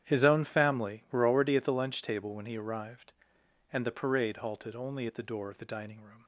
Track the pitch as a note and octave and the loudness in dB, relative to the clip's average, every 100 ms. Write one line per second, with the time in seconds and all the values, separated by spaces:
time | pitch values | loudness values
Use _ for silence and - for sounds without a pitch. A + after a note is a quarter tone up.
0 | - C#3 C#3+ D#3 D3 D#3+ D3 C3 G#2 A2 | 2 6 6 6 2 4 4 2 -4 -6
1 | _ B2 A#2+ C3 C#3+ C3+ C#3+ B2+ C3 B2+ | _ 2 4 6 4 2 2 -2 -2 -4
2 | - G#2+ G#2 G#2 G#2+ A2+ G#2+ A2 G#2+ B2 | -4 -4 -4 -10 -8 -8 -6 -6 -8 -14
3 | - _ _ _ _ _ _ C3 A#2+ - | -20 _ _ _ _ _ _ -4 -4 -2
4 | C3+ C3 A2+ G#2 A#2 G#2+ A2+ A2+ C3 C#3 | 0 2 0 -2 -8 -8 -10 -8 -8 -6
5 | A#2 - A#2 A2 G2+ G2+ G#2+ A2 G#2+ A2 | -6 -6 -8 -6 -6 -10 -10 -10 -10 -16
6 | G#2+ A2 | -20 -20